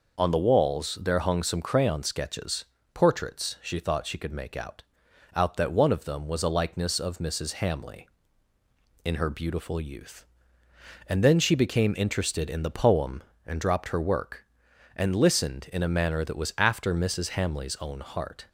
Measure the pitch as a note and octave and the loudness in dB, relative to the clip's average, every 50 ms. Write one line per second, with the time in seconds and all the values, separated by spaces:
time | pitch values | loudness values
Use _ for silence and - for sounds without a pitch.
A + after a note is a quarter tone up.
0 | _ _ _ - F2+ F2+ E2 E2 F2 A2+ C3 G#2+ D2+ C#2+ C#2+ D2 D2+ - - - | _ _ _ 2 2 4 4 4 4 6 6 6 4 4 0 -4 -6 -6 -8 -6
1 | F2+ F#2 F2+ F2+ - F#2+ F2+ F2 F2 - - E2+ - - - C3 C#3 A2 D#2+ D2+ | -2 0 0 2 2 2 0 0 0 -2 -2 -4 -4 0 0 2 2 2 0 -2
2 | C#2+ - - - C#2 - - - - - - - - _ _ _ _ _ _ - | -4 -6 -6 -6 -6 -6 -8 -10 -8 -8 -8 -8 -10 _ _ _ _ _ _ 4
3 | F3 F3 - - - - - - - - - - - - F2+ E2+ - E2+ D#2 D2+ | 4 4 4 2 -8 -8 -8 -8 -8 -8 -8 -10 -8 -6 -6 -4 -2 -2 -2 -2
4 | - - - E2+ - D#2 D2 C#2+ C2+ - - B1+ A#1 - - - _ _ _ _ | -2 -6 -10 -8 -8 -8 -8 -8 -10 -8 -10 -10 -10 -10 -14 -18 _ _ _ _
5 | _ _ _ _ - _ - F2 F2+ F2 - - E2+ C#2 D#2+ G2+ C#3+ D#3 G#2 D2+ | _ _ _ _ -20 _ 0 0 0 0 2 -2 -2 2 4 4 4 4 2 0
6 | - - C#2+ D2 D2+ D2+ E2 D#2+ - E2 E2 E2+ E2+ E2+ - F2 E2+ E2+ - - | -2 -6 -6 -6 -4 -4 -2 0 0 2 2 2 0 0 -2 -4 -2 -2 -2 -2
7 | D2+ F2+ F2+ - E2+ D#2 - - D#2 D2+ - - G#2+ F#2 D#2+ C#2 - - G1+ G1+ | -4 -4 -4 -4 -4 -4 -4 -4 -6 -8 -4 -2 -2 -2 -2 -4 -6 -12 -14 -16
8 | - _ _ _ _ _ _ _ _ _ _ _ _ _ _ _ _ _ _ _ | -20 _ _ _ _ _ _ _ _ _ _ _ _ _ _ _ _ _ _ _
9 | _ E2+ E2 D2 E2+ D#2 D2 - E2 E2 D#2+ E2 - - F2 E2 D#2+ C#2+ C2+ G#1 | _ -4 -2 0 -2 -2 -2 -4 -4 -4 -4 -4 -4 -4 -6 -6 -6 -8 -12 -14
10 | - - - - - _ _ _ _ _ _ _ _ _ _ - - - - - | -16 -18 -20 -20 -20 _ _ _ _ _ _ _ _ _ _ -20 -20 -20 -20 -20
11 | - - G2+ F#2+ G2+ C#3 E3 E3+ - - E3 C3 B2 - - B2 A2 G#2 G2 - | -4 -2 2 6 6 6 6 6 4 4 4 4 2 2 4 2 2 2 2 2
12 | G2+ G#2 - - F#2+ - - E2+ D#2 - - E2 D#2+ D#2+ - - - A#2+ G2 D#2 | 0 0 0 -2 -2 -2 -2 -2 -4 -2 -4 -4 -4 -4 -2 4 4 6 6 6
13 | C#2 C2 B1+ - - _ _ _ _ - E2+ D#2+ - F#2 F2+ F2+ - - - F2 | 2 -2 -6 -10 -14 _ _ _ _ -8 -6 -2 0 0 0 0 -2 -4 -4 -2
14 | D#2+ F#2 F#2+ - - _ - - _ _ _ _ _ _ _ _ - - _ - | 0 0 0 0 -2 _ -16 -20 _ _ _ _ _ _ _ _ -20 -18 _ -2
15 | F#2 F#2+ F#2 G#2 D3 F3 - - - C#2+ C2 C2 - - - F2+ F2 F2 F2 E2+ | 0 0 4 4 4 4 4 2 -2 -2 -6 -8 -12 -6 -2 -2 0 2 2 2
16 | E2+ E2+ D#2+ D#2+ D#2+ - - - D#2+ - - - G2+ A2+ A#2 - - G2 F2 E2+ | 2 2 0 -2 -2 -4 -4 -4 -6 -6 0 2 2 2 2 2 -2 0 0 2
17 | F2+ F2+ - - E2+ - - G2+ F#2 E2+ D2+ C#2+ C2+ C2+ - - - D2 C#2+ C#2 | 0 0 0 -4 -4 -4 -2 -2 -2 0 -2 -4 -6 -8 -8 -8 -8 -10 -8 -10
18 | - - - F#2 - - - - - _ | -12 -10 -8 -8 -8 -8 -12 -20 -20 _